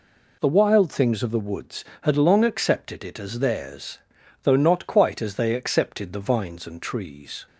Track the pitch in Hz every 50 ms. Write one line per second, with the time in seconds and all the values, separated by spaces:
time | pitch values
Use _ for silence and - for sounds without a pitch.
0 | _ _ _ _ _ _ _ _ - 139 151 190 214 208 214 214 190 151 - -
1 | 131 120 113 98 123 110 113 113 101 101 101 80 65 _ - - - - - -
2 | - 156 143 147 147 165 196 214 226 233 226 - - - 147 - _ - - -
3 | - 90 - - 101 98 113 120 135 127 107 85 69 67 71 69 - - - _
4 | _ _ _ _ _ _ _ _ _ 147 131 135 143 165 180 180 - - - 214
5 | 170 98 - - 117 107 98 - 120 113 113 127 - - - 160 - - - -
6 | 104 90 87 101 101 127 123 113 101 87 85 76 - - 82 85 - - - 117
7 | 95 78 71 71 71 67 - - - _ _